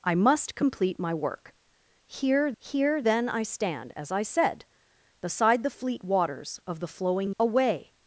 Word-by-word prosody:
I 180 -1 +2
must 260 - +4
complete 190 -10 0
my 170 -2 -2
work. 160 -2 -5 0.5
Here 280 +2 +1
here 290 +2 0
then 230 +1 +2
I 230 -2 -1
stand, 165 - -4
as 150 -1 -9
I 195 +2 0
said, 275 +10 +1 0.6
beside 220 +7 +3
the 280 - 0
fleet 255 -6 -6
waters 180 -7 -1
of 175 -3 -7
the 175 - -5
flowing 190 +3 -2
away! 235 +3 +2
215 Hz, 155 wpm, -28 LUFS, 180-260 Hz, 0.6 s, must